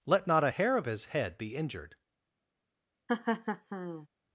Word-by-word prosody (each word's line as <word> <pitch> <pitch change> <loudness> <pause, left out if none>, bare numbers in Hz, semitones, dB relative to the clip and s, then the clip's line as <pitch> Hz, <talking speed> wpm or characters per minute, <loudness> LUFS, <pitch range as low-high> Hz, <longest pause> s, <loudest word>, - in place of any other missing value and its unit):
Let 195 +1 +5
not 160 -3 +6
a 145 - +6
hair 220 - +3
of 225 - -2
his 110 -1 -3
head 145 -7 -2
be 110 +1 -8
injured!" 155 - -6
155 Hz, 125 wpm, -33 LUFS, 125-195 Hz, -, not